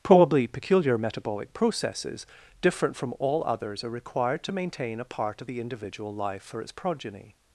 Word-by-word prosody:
Probably 170 - +9
peculiar 135 -1 +4
metabolic 110 -1 -4
processes, 230 -1 -1 0.4
different 180 -1 +3
from 130 -4 -5
all 140 +4 +2
others, 105 -2 -3
are 120 - -5
required 125 +4 -2
to 200 - -4
maintain 150 - -4
a - - -5
part 105 -4 -4
of - - -13
the 125 -3 -6
individual 105 -3 -8
life 100 -2 -4
for 115 - -9
its - - -9
progeny. 115 - -6
120 Hz, 165 wpm, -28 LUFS, 110-155 Hz, 0.4 s, Probably